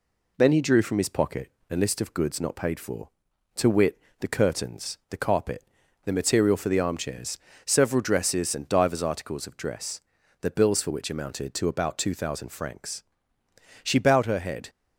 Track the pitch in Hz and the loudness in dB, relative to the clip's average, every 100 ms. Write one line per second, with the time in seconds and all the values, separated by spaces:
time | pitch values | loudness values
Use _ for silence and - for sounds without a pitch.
0 | _ _ _ - 131 156 143 123 107 104 | _ _ _ 4 6 6 4 4 4 0
1 | 95 - 78 65 65 _ _ 85 101 - | 0 0 -2 -2 -12 _ _ -2 0 0
2 | 110 - 76 - 82 - 85 80 - 58 | -4 -2 -2 -2 -6 -4 -6 -6 -8 -10
3 | - _ _ _ _ - 120 104 98 - | -12 _ _ _ _ 0 2 6 4 2
4 | _ _ 95 - 98 80 62 57 - - | _ _ -6 2 2 2 -8 -10 -12 -14
5 | _ - - 92 - - _ _ _ _ | _ -8 0 0 -2 -10 _ _ _ _
6 | - 92 - 117 104 95 98 95 87 85 | -2 -2 2 4 4 2 0 0 0 -4
7 | - 60 - - _ - - - 127 127 | -8 -10 -12 -12 _ -16 -2 2 4 2
8 | 110 98 - 90 85 76 73 95 90 82 | 2 0 0 -2 -2 -6 0 2 4 0
9 | 85 76 - 73 - - 80 57 - - | -4 -4 -8 -10 -10 -8 -8 -8 -12 -12
10 | _ _ _ _ 113 - 107 101 - 73 | _ _ _ _ -4 4 4 4 -2 -6
11 | - 78 69 - 69 - 87 80 82 - | -6 -6 -8 -8 -8 -2 -2 0 -4 -2
12 | 101 87 80 73 - - 78 - - - | -4 -4 -6 -6 -10 -10 -10 -10 -12 -12
13 | _ _ _ _ _ _ _ - - 131 | _ _ _ _ _ _ _ -12 0 4
14 | 135 135 113 101 90 65 - _ _ | 6 4 2 -2 -4 -8 -12 _ _